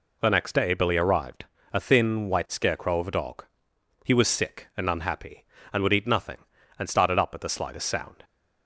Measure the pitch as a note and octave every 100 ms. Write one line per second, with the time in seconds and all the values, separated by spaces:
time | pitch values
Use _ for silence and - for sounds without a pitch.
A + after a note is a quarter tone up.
0 | _ _ A2+ F#2+ - C#3 G2 F#2 F2+ E2+
1 | F2+ F2 C2 - - _ _ G2 - B2+
2 | A2+ A2 G#2 F#2 - - G2 D#2+ F2+ F2
3 | F2 F#2 C2+ - - _ _ _ _ _
4 | - A#2+ A2+ - - - - - F#2 E2+
5 | E2+ D#2 - - _ - - G#2 G2 G#2
6 | A2 A2 - B1+ _ _ _ - F#2+ G#2+
7 | F2+ F#2 F2+ - D#2+ - C2+ E2 - E2+
8 | B1+ - - _ _ _